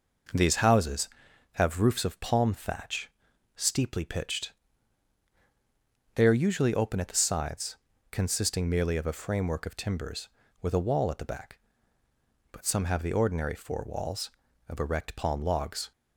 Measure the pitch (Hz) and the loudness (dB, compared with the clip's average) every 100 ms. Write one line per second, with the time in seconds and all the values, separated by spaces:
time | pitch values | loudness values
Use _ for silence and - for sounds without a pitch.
0 | _ _ - 90 87 - 110 113 80 65 | _ _ -4 4 4 6 6 6 4 -6
1 | - - - _ _ - 85 85 117 - | -8 -10 -20 _ _ 2 2 4 2 2
2 | - - - 120 117 98 - - - - | -4 -6 0 2 2 0 -6 -8 -8 -10
3 | - _ _ _ _ - - - 127 90 | -10 _ _ _ _ -4 -2 0 -2 -2
4 | 80 87 - - - _ _ _ _ _ | -4 -6 -4 -6 -8 _ _ _ _ _
5 | _ _ _ _ _ _ _ _ _ _ | _ _ _ _ _ _ _ _ _ _
6 | _ - 113 117 185 190 131 107 110 95 | _ 4 6 6 2 2 2 2 0 -2
7 | 87 - - 85 76 - - - _ _ | -2 0 0 0 -2 -6 -10 -10 _ _
8 | _ - 92 - 104 - 87 87 85 85 | _ -2 0 0 -2 0 0 2 2 0
9 | 78 - - 101 90 78 - - - 92 | -2 -6 -4 -2 0 -2 -6 -8 -4 -4
10 | - - - _ _ _ 90 90 95 147 | -6 -10 -12 _ _ _ 0 0 2 0
11 | 110 73 - - - - _ _ _ _ | 0 -4 -8 -8 -10 -20 _ _ _ _
12 | _ _ _ _ _ - - 107 87 87 | _ _ _ _ _ -8 -4 -2 0 0
13 | 85 92 110 87 73 - - - - - | 0 2 2 0 -4 -6 -6 -8 -6 -6
14 | - 95 - _ _ _ - - 76 80 | -6 -6 -10 _ _ _ -12 -6 -2 -2
15 | - - 82 71 80 82 71 - - _ | -4 -4 -2 0 0 0 -2 -8 -12 _
16 | _ | _